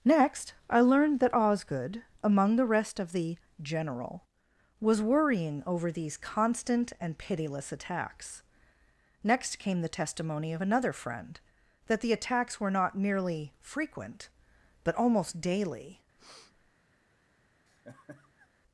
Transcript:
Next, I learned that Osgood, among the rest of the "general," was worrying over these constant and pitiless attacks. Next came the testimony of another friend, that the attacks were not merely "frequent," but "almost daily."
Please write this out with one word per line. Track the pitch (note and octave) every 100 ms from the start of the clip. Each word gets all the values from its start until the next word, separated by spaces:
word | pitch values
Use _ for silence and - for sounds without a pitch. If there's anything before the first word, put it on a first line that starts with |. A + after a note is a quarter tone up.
Next, | A#3+ D#4 C#4+ - - - -
I | A#3
learned | B3 C4+ D4+ C#4
that | -
Osgood, | - G#3+ G#3 - C3+ B2+ A3 - _
among | G#3+ G3+ G3
the | A3+
rest | B3+ G#3+ G#3+ -
of | F3
the | F3+ E3 E3+ _ -
"general," | D3 D#3+ D#3+ B2 - F3 _ _ _ _ _ _
was | G#3+ A3
worrying | G#3+ C#4+ D#4 G#3+ D#3+ D3 F3+
over | F3 E3+
these | E3 D#3 -
constant | - - A3+ A#3+ - A#3+ A#3+ -
and | F3 D#3
pitiless | - F3 D#3 C#3 -
attacks. | D3 - F3 - - - - _ _ _ _ _ _ _ _
Next | G3+ B3+ - -
came | G3+ F#3
the | E3
testimony | - D#3 - D#3+ D3+ D#3+
of | D#3+
another | F#3+ A#3+ A#3+
friend, | C3 - A#2 - - _ _ _ _ -
that | A3
the | A#3
attacks | G#3+ - B3 A#3+ -
were | G3+
not | F#3+ F#3 G3
merely | G3+ G3 F#3 D#3+ D3 _
"frequent," | - C#4+ D#4 - F#2+ - - _ _ _ _ _
but | - -
"almost | A#3+ A3 E3 E3+
daily." | F3 F#3+ F#3+ B2 D3+ - _ _ - - - _ _ _ _ _ _ _ _ _ _ _ _ _ - - - C#3+ _ _ _ _ _